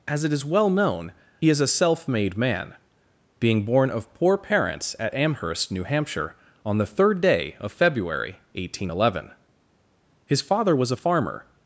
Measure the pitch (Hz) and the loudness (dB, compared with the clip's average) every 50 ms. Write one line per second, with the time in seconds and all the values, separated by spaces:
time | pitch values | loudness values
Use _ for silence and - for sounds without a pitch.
0 | _ - 151 147 156 156 151 143 135 147 165 208 214 202 185 196 202 160 92 85 | _ -4 -4 -2 0 0 -2 -2 -2 0 0 2 2 2 2 2 2 0 0 -4
1 | 85 85 - _ _ _ _ _ - 156 151 143 143 127 - - 185 170 165 165 | -8 -10 -14 _ _ _ _ _ 2 2 4 4 2 0 2 2 2 2 2 0
2 | - - 127 110 101 95 92 104 120 131 104 90 - - - - _ _ _ _ | -2 -2 0 0 0 0 0 -2 -2 0 -2 -2 -6 -10 -14 -20 _ _ _ _
3 | _ _ _ _ _ _ _ _ 120 117 110 107 101 113 120 135 135 131 - 113 | _ _ _ _ _ _ _ _ 2 2 2 2 0 2 2 2 2 2 -2 -6
4 | - _ _ - 170 180 196 196 - - 208 196 117 87 76 73 - - - - | -8 _ _ 0 2 2 2 0 0 0 0 0 0 0 -4 -6 -8 -10 -8 -6
5 | 113 107 - 135 143 156 147 - - 82 82 - - - 98 92 90 - 143 151 | -6 -4 -2 0 0 0 0 -2 -4 -6 -4 -4 -4 -4 -4 -6 -4 -2 -2 -4
6 | 151 - - 82 78 80 - _ _ _ _ _ _ 107 104 107 104 - - - | -4 -4 -6 -6 -6 -6 -10 _ _ _ _ _ _ -2 0 0 0 0 2 2
7 | 190 208 214 180 175 185 135 85 71 76 - - - 107 - - 175 175 147 120 | 2 2 2 2 2 2 2 2 0 -6 -10 -10 -10 -10 -2 2 0 2 2 0
8 | 92 85 80 67 55 57 95 - _ _ _ 95 90 85 - - 101 90 82 92 | -4 -2 -4 -4 -6 -8 -10 -16 _ _ _ -8 -8 -8 -6 -6 -6 -6 0 2
9 | 107 117 95 82 - - - _ _ _ _ _ _ _ _ _ _ _ _ _ | 2 2 2 -2 -10 -10 -20 _ _ _ _ _ _ _ _ _ _ _ _ _
10 | _ _ _ _ _ _ 143 135 - - 196 214 226 196 160 131 127 120 127 - | _ _ _ _ _ _ -4 -4 0 -2 0 0 2 2 2 2 2 0 -2 -2
11 | - 170 175 165 113 73 - - - _ _ _ _ | 0 0 0 0 0 -2 -6 -10 -16 _ _ _ _